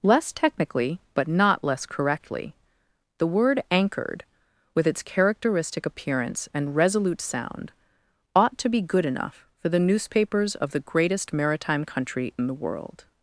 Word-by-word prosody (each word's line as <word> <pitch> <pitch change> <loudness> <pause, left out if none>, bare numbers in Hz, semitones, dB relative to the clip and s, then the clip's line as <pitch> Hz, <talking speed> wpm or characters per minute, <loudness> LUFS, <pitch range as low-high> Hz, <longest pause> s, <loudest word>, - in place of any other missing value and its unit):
Less 235 +11 +5
technically, 165 - 0
but 140 +1 +1
not 195 +5 +4
less 135 -2 -1
correctly, 145 +2 -3 0.6
the 165 - +3
word 245 +10 +3
"anchored," 195 - 0 0.5
with 165 0 +2
its 155 - +1
characteristic 195 -2 +1
appearance 130 -4 -3
and 145 -1 -3
resolute 180 +2 +3
sound, - - -6 0.6
ought 255 - +5
to 255 - 0
be 235 -1 +2
good 185 -1 +1
enough 135 -3 -5
for 170 - -2
the 175 +1 +3
newspapers 205 +2 +2
of 145 - -4
the 150 - -1
greatest 165 +7 0
maritime 150 0 0
country 130 -3 -4
in 125 - 0
the 130 - -3
world. 130 - -8
170 Hz, 145 wpm, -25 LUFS, 145-205 Hz, 0.6 s, Less